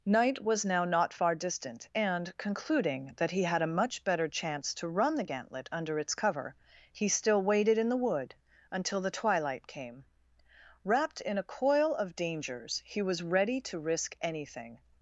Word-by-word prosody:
Night 235 +6 +4
was 220 -2 +2
now 180 -2 +3
not 175 -1 +2
far 170 -2 +2
distant, 155 -8 -5
and, 185 -4 -1
concluding 200 - -1
that 165 0 +1
he 190 0 +1
had 170 -1 +2
a 160 0 0
much 230 +7 0
better 165 -4 +2
chance 150 -3 -3
to 170 - -5
run 220 - +2
the 225 - -1
gantlet 130 -3 -8
under 160 -2 -3
its 150 - 0
cover, 210 -2 -1 0.4
he 210 - -1
still 205 +1 +4
waited 210 +2 +5
in 225 +1 +2
the 250 +1 +1
wood 140 - -1 0.4
until 190 +1 -1
the 190 0 -3
twilight 155 - +1
came. 130 -1 -12 0.8
Wrapped 280 +11 +2
in 205 - -3
a 190 -1 -3
coil 290 +3 +3
of 195 -5 -3
dangers 155 -9 -4
he 210 - -3
was 185 -3 -1
ready 195 +9 +2
to 180 -8 -7
risk 160 +1 -1
anything. 145 -8 -6
180 Hz, 175 wpm, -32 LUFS, 160-210 Hz, 0.8 s, waited